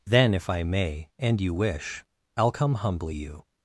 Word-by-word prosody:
Then, 120 +1 +7
if 95 -3 -3
I 85 -1 0
may, 85 -3 -2
and 115 -4 +2
you 90 -3 -1
wish, 95 -5 -2 0.3
I'll 115 +2 +4
come 145 +2 +1
humbly 90 -8 -3
you." 75 0 -10
95 Hz, 180 wpm, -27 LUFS, 80-115 Hz, 0.3 s, Then